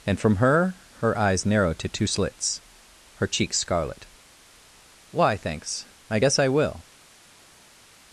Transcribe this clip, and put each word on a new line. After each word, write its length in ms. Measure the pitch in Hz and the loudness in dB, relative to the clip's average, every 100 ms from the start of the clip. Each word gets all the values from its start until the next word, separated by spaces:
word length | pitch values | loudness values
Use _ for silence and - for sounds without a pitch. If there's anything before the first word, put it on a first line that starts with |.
And 140 | - 95 | -2 0
from 180 | 113 95 | 2 4
her, 400 | 127 156 185 185 - - | 4 4 0 -4 -20 -4
her 180 | 113 104 | -2 2
eyes 280 | 104 95 | 2 2
narrowed 340 | 101 107 90 78 | 2 2 2 0
to 80 | - | -6
two 200 | - 104 | -4 -2
slits, 560 | - 87 - - - - - - - - - | -2 -4 -4 -6 -6 -12 -20 -20 -20 -20 -6
her 120 | - | -4
cheeks 300 | - 98 - | -2 -2 -2
scarlet: 500 | - 87 71 - - - - - - - - - - - - | -2 -2 -2 -8 -18 -20 -20 -20 -20 -20 -20 -20 -20 -20 -8
"Why, 240 | 147 156 123 | 0 2 0
thanks. 520 | 92 76 - - - - - | -6 -8 -8 -12 -12 -20 -4
I 100 | - | 0
guess 220 | 131 - | 2 2
I 100 | 135 | 2
will." 360 | 143 117 - - - - - - - - - - - - - - | 2 -2 -6 -20 -20 -20 -20 -20 -20 -20 -20 -20 -20 -20 -20 -20